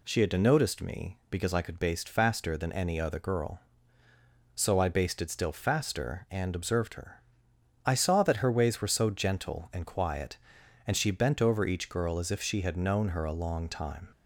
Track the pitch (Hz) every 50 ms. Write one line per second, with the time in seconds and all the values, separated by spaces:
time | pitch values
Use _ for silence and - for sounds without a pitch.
0 | _ - - 123 107 92 95 92 98 120 143 156 127 92 - - 90 90 - -
1 | 80 87 - _ _ _ - 95 98 90 90 87 85 - 82 82 90 85 85 -
2 | - - - - 110 117 113 - - 87 80 78 90 82 - 95 92 87 82 80
3 | 82 80 82 80 - 95 95 85 76 - - - _ _ _ _ _ _ _ _
4 | _ - - _ _ _ _ _ _ _ _ - - - 101 92 92 92 85 95
5 | 92 87 - - 87 - - - 92 80 76 - - - 147 160 - - - -
6 | 65 60 64 95 - _ - 95 92 92 90 87 85 - 113 117 107 - - -
7 | - - - - _ _ _ _ _ _ _ _ _ _ _ _ _ 143 135 -
8 | - - 180 202 196 165 135 107 127 127 113 120 117 120 113 - 110 101 - -
9 | 113 110 98 - - 95 95 92 - - 73 76 85 - - 90 85 - - -
10 | 92 82 73 71 69 - - _ _ - - - - - - - - - 101 -
11 | - 107 95 - 120 135 147 - 113 113 113 107 98 - 92 87 - - - 90
12 | 87 85 82 85 87 - 101 - - - - 104 90 92 82 90 90 95 101 104
13 | 107 98 82 82 80 78 78 85 85 82 82 82 82 80 - - 80 73 73 73
14 | 95 - - _ _